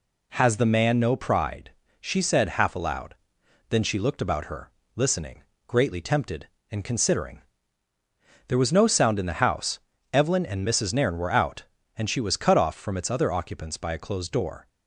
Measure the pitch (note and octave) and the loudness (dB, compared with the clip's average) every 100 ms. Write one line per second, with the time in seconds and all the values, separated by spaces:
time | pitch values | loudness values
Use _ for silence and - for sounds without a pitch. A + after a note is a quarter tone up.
0 | _ _ _ - B2+ G#2+ A2+ A2+ A2+ A#2+ | _ _ _ 2 2 4 2 4 4 2
1 | A#2 C3 - G2 C#2 - - _ _ _ | 2 0 0 0 0 -6 -18 _ _ _
2 | - F#3+ F3+ D3 F#2+ - G2+ F#2 E2+ C2 | -4 -2 0 0 0 0 0 0 -4 -4
3 | A#1+ - _ _ _ _ _ A2+ G#2 G#2 | -8 -20 _ _ _ _ _ 0 0 -2
4 | A2+ - F#2 D#2 D2+ - - _ _ - | -2 -2 -4 -4 -4 -12 -14 _ _ -2
5 | C3 - C#2+ - _ _ _ A#2+ C#3 F2+ | -2 -2 -6 -16 _ _ _ 2 2 -2
6 | - D3 A#2 D#2 - _ _ G#2 - A#2 | -2 -2 -2 -8 -10 _ _ -8 -4 -2
7 | - C3 C2 - _ _ _ _ _ _ | 0 0 -2 -14 _ _ _ _ _ _
8 | _ _ _ _ - B2+ B2 F3+ A3+ - | _ _ _ _ -2 0 4 6 4 6
9 | A#2+ G2 F#2 E2 B2 D#2 - - _ _ | 4 4 -2 2 2 2 -6 -8 _ _
10 | _ C3 D3+ F#3 E3 G2 G2 - G2 A#2+ | _ 2 2 0 -2 -2 -2 -2 -2 0
11 | B2 E2+ F2 A#2 D#2 - - _ _ - | 0 -2 0 2 2 -4 -20 _ _ -6
12 | G#2+ - G#2 - - F3+ E2 - - F#2+ | -4 -2 -2 0 4 4 4 -2 -6 -6
13 | - B2+ C3+ F2 - E2+ D#2+ - E2+ E2 | -4 -2 0 -2 -6 -10 -10 -8 -6 -8
14 | - F#2+ F2 B2+ E2+ - _ _ | -6 -6 -2 -4 -4 -8 _ _